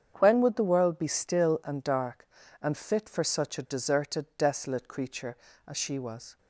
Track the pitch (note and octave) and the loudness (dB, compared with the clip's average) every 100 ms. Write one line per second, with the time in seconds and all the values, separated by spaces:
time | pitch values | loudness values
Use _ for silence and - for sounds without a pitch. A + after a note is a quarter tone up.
0 | _ - G3 A#3+ B3 A3+ G3+ F3+ F3+ E3 | _ 4 6 8 4 2 2 4 4 0
1 | D#3 - - F3 E3 D#3+ - C#3+ C#3+ C3 | -4 -4 -2 2 2 0 -4 -6 0 0
2 | B2+ - _ _ - - D3+ D3 - G#3+ | -2 -10 _ _ -20 -6 -6 -6 -2 -4
3 | - - D#3+ - C#3+ - C3 C3+ C3+ C#3+ | -2 -6 -4 -4 -4 -6 -8 -6 0 -2
4 | C#3+ D#3+ C#3 - D3 C3+ - B2+ - - | -2 -8 -10 0 0 0 -6 -6 -6 -8
5 | B2+ - B2 A#2+ - _ - C#3 - C#3 | -8 -8 -12 -12 -20 _ -12 -8 -6 -6
6 | B2 A2+ - _ | -8 -12 -16 _